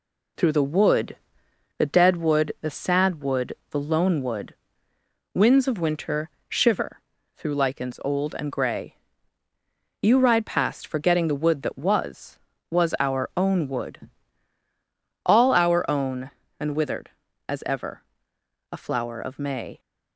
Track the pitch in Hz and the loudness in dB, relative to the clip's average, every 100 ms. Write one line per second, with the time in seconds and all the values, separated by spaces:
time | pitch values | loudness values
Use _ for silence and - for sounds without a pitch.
0 | _ _ _ - 165 147 139 165 208 123 | _ _ _ 0 2 2 2 4 4 4
1 | - - _ _ _ _ _ _ 147 180 | 0 -10 _ _ _ _ _ _ -2 4
2 | 180 175 165 151 156 - 156 - - 180 | 2 4 0 2 0 -4 -8 -6 -2 2
3 | 190 160 139 131 127 - _ 147 147 160 | 0 -2 -4 -2 -4 -10 _ -6 -2 0
4 | 190 160 127 110 90 _ _ _ _ _ | 2 0 -2 -6 -8 _ _ _ _ _
5 | _ _ _ 170 220 269 262 208 160 156 | _ _ _ 2 4 4 2 -2 -2 -2
6 | - 151 156 _ _ - 240 202 - - | -4 -4 -4 _ _ 0 2 2 -6 -10
7 | _ _ _ _ 151 143 135 - 127 120 | _ _ _ _ -4 0 0 0 -8 -4
8 | 139 143 151 - 151 135 127 107 - _ | -4 -2 -2 -4 -6 -2 -2 -2 -8 _
9 | _ _ _ _ _ _ _ _ _ _ | _ _ _ _ _ _ _ _ _ _
10 | 202 262 254 226 220 - 127 - - 151 | 2 4 4 2 0 -2 -2 -4 -6 0
11 | 175 175 165 143 165 147 123 - 160 208 | 2 2 2 2 2 2 -2 -2 0 0
12 | 73 - - _ _ _ _ 175 170 - | -2 -12 -20 _ _ _ _ 0 0 0
13 | 139 135 - - 196 185 135 131 80 - | 0 0 -2 0 2 2 0 -2 -6 -10
14 | 113 _ _ _ _ _ _ _ _ _ | -20 _ _ _ _ _ _ _ _ _
15 | _ _ - 214 254 175 175 170 - 143 | _ _ 2 4 6 4 2 2 0 0
16 | 135 127 131 _ _ _ 151 147 147 110 | -2 -4 -8 _ _ _ -4 -2 -2 -4
17 | - _ _ _ - 143 - 135 80 - | -10 _ _ _ -8 -6 -4 -4 -6 -12
18 | _ _ _ _ _ _ _ - - 127 | _ _ _ _ _ _ _ -12 -4 -4
19 | 120 117 127 139 143 131 92 - _ _ | -4 -6 -8 -6 -6 -6 -8 -12 _ _
20 | _ | _